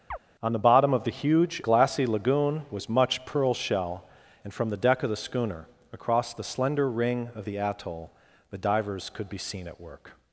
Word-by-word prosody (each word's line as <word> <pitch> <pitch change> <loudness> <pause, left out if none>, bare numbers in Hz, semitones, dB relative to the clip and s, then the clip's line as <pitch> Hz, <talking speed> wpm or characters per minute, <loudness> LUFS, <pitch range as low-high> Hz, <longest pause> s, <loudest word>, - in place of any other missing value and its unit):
On 115 0 -2
the 115 - -1
bottom 130 +5 +7
of 120 -3 +1
the 115 - -1
huge 160 +7 +2
glassy 130 +4 +4
lagoon 145 +7 0
was 100 -1 -7
much 130 +2 +2
pearl 135 -4 +1
shell, 90 -7 -3 0.4
and 100 -1 -12
from 115 -2 -2
the 105 - -3
deck 130 +5 +3
of 135 - -1
the 105 - -2
schooner, 105 -7 -5 0.3
across 115 0 -1
the - - -9
slender 135 +1 0
ring 120 0 -2
of 105 -3 -11
the 100 -1 -6
atoll, 100 -5 -6 0.4
the - - -9
divers 100 -2 -2
could 105 -3 -9
be 100 - -10
seen 95 -1 -7
at 85 - -14
work. - - -17
115 Hz, 190 wpm, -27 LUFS, 100-130 Hz, 0.4 s, bottom